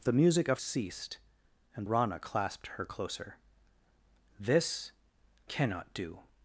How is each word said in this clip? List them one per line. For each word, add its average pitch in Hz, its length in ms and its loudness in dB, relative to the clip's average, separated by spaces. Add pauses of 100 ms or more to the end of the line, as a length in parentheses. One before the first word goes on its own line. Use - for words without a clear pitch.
The 123 100 4
music 160 340 6
of 131 140 0
ceased, - 580 -6 (560)
and 107 100 -6
Rana 110 360 2
clasped - 480 -4
her - 160 -8
closer. - 540 -8 (1000)
"This 123 520 2 (540)
cannot 98 480 -2
do. 85 260 -8 (240)